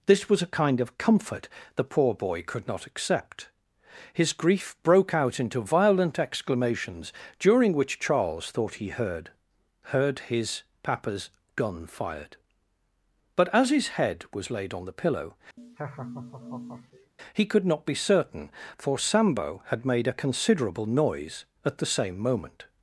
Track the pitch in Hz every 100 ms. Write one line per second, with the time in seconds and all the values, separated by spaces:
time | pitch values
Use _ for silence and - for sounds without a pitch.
0 | - 196 - 202 175 - 147 123 120 -
1 | - 220 - - - - - - 131 -
2 | 131 98 95 85 - 117 101 98 - -
3 | - 180 - - - _ _ _ _ -
4 | - - 165 - 160 190 - - 160 185
5 | 190 165 131 - 117 127 101 160 208 190
6 | 175 - 139 - - 123 120 117 - 85
7 | 76 - - - 180 247 226 151 135 -
8 | - 139 90 82 - - 107 - 101 -
9 | 107 82 82 _ _ _ _ _ - 135
10 | 139 135 - 117 110 - _ _ - 123
11 | - 98 - _ _ - 113 85 80 -
12 | 92 76 76 - _ _ _ _ _ _
13 | _ _ _ - 180 220 254 294 - -
14 | 120 82 - 101 95 110 95 92 92 -
15 | 175 101 80 - - - - - 147 -
16 | 123 120 120 131 120 120 - - - -
17 | _ - - - 208 214 185 151 - 143
18 | - 190 - 82 76 - - - - 139
19 | - 214 220 123 73 90 - 117 131 120
20 | 120 - 139 - - 196 110 87 107 127
21 | 143 73 73 - - _ - - 156 -
22 | 101 90 120 117 80 _ - _